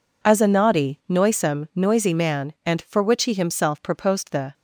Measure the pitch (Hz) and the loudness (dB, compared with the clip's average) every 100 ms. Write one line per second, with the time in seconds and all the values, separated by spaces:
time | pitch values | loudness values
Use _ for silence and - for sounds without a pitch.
0 | _ _ 214 214 208 196 220 165 139 143 | _ _ 2 4 4 4 4 2 -2 -6
1 | - 180 202 - 160 147 156 180 190 226 | -4 0 2 0 -2 -4 -6 -2 0 2
2 | 208 165 165 143 139 - - 165 - 208 | 0 0 -2 -2 -6 -8 -4 -4 -2 -2
3 | 202 240 - 190 170 - 160 151 - 165 | 0 0 0 -2 -2 -2 -2 -4 -6 -4
4 | 196 190 - 143 135 - | -2 -2 -4 -8 -8 -12